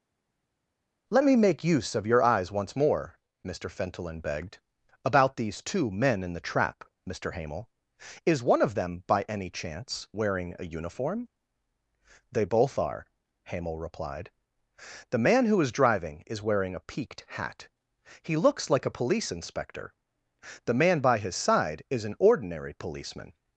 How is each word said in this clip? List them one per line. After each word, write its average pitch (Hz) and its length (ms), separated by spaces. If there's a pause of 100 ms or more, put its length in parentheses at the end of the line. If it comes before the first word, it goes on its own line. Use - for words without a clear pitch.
(1080)
"Let 254 140
me 269 140
make 196 260
use 156 320
of 101 100
your 117 160
eyes 101 300
once 101 240
more," 104 420 (240)
Mister 90 280
Fentolin 87 500
begged. 78 380 (480)
"About 135 320
these 107 240
two 151 280
men 101 320
in 90 120
the 82 120
trap, - 380 (220)
Mister 90 260
Hamel. 78 380 (560)
Is 143 180
one 226 160
of 147 140
them, 90 340
by 101 140
any 98 280
chance, - 640
wearing 95 480
a 92 60
uniform?" 123 640 (1000)
"They 113 140
both 113 340
are," 67 280 (400)
Hamel 85 320
replied. 78 540 (760)
"The 117 140
man 233 220
who 208 160
is 127 100
driving 90 540
is 107 160
wearing 98 340
a - 80
peaked - 420
hat. - 440 (520)
He 160 140
looks 240 340
like 139 140
a - 140
police 151 340
inspector. - 640 (720)
The 120 80
man 165 260
by 120 200
his 101 160
side 104 540
is 117 140
an 104 160
ordinary 87 540
policeman." - 580 (240)